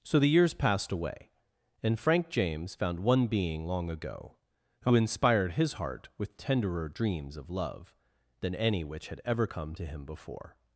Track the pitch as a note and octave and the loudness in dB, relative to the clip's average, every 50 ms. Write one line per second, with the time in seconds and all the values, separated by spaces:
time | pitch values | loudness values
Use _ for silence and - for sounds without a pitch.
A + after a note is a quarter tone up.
0 | _ - - D3+ C#3 C#3+ D3+ E3+ F3 E3 - - C#3+ A#2 G2+ F#2 - - G2 E2+ | _ 4 4 6 6 8 8 6 6 6 2 2 2 2 2 2 0 -4 -4 -2
1 | E2 D2+ - - - _ _ _ _ _ _ _ _ _ _ _ - A2 A2+ - | -2 -4 -6 -8 -16 _ _ _ _ _ _ _ _ _ _ _ 0 0 0 2
2 | - D#3 E3 F3+ E3+ - - B2 G2 E2+ D#2 D2+ E2 F#2 - _ G2+ F2+ F2 E2+ | 2 4 4 4 2 0 0 0 0 0 0 -4 -6 -8 -4 _ -2 -2 -2 0
3 | F#2+ A#2 B2+ C3 B2 G#2+ G#2+ G2+ F#2 E2 D#2+ D#2 D#2+ E2+ F#2 F2+ F2 E2+ E2 D#2 | 2 2 4 4 4 2 2 0 0 0 -2 -4 -4 -2 -2 -2 -2 -4 -6 -6
4 | - C#2 G1+ G1+ - - _ _ _ _ _ _ _ _ _ _ - B2+ A#2+ A#2 | -6 -8 -8 -10 -14 -16 _ _ _ _ _ _ _ _ _ _ 2 4 4 4
5 | A2+ A2 - - - B2 A#2 G#2 F#2+ F2 E2 C3+ E3 D3+ - - F2 C2+ B1+ G#1+ | 4 2 -2 2 2 4 4 4 2 0 0 0 0 0 -2 -6 -6 -6 -6 -8
6 | - - _ - G#2 - _ - - - C3+ B2+ G#2 F#2+ F2 E2+ D#2+ D#2 D#2+ - | -12 -18 _ -8 -8 -8 _ -10 -2 0 0 2 2 0 -2 -2 -4 -6 -4 -2
7 | A2+ A2 F#2 D#2 C#2+ C#2 D2 D2+ C2+ E2 F2+ F#2+ F2 D2+ G1+ - F2 - _ _ | 0 0 0 -2 -4 -8 -10 -12 -10 -6 -4 -4 -4 -4 -6 -12 -18 -20 _ _
8 | _ _ _ _ _ _ _ _ - F2+ F2+ - A2+ A2+ G#2+ F2+ D#2+ C#2+ D2+ D#2 | _ _ _ _ _ _ _ _ -4 -4 -2 0 0 0 2 0 -2 -4 -8 -10
9 | - - E2 - - A#2+ A#2+ A2+ A2+ - - F#2 D#2 D#2 E2 - F2 D2+ D2+ D2+ | -8 -10 -12 -8 -4 -4 0 0 0 -2 -2 -6 -6 -6 -6 -8 -8 -8 -8 -10
10 | C#2+ C#2+ D2+ - - - A#1+ - - - _ _ _ _ _ | -8 -10 -12 -12 -10 -12 -12 -12 -12 -16 _ _ _ _ _